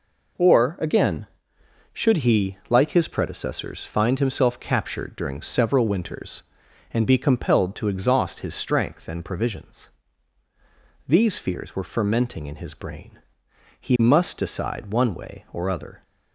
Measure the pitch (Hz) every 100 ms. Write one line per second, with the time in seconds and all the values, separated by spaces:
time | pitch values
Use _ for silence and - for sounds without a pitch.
0 | _ _ _ - 180 131 127 175 156 214
1 | 123 80 - _ _ _ _ _ _ -
2 | - 170 120 110 95 92 - 120 151 175
3 | 165 - 82 90 64 - 50 - - 107
4 | 110 131 135 - 123 - - 117 - -
5 | - - 78 69 - - 117 139 113 98
6 | 87 - - - _ _ _ _ _ 117
7 | 110 131 - 127 - 135 92 - 107 95
8 | 104 131 92 - 87 - - 143 101 -
9 | - 82 - 90 117 98 - - - _
10 | _ _ _ _ _ _ _ _ _ _
11 | - 165 233 - - 87 - - 90 -
12 | 101 113 120 - 73 76 82 - 78 78
13 | - - _ _ _ _ _ _ - 123
14 | 117 151 180 - 90 - 65 50 101 110
15 | 123 85 - - _ - 92 90 - -
16 | _ _ _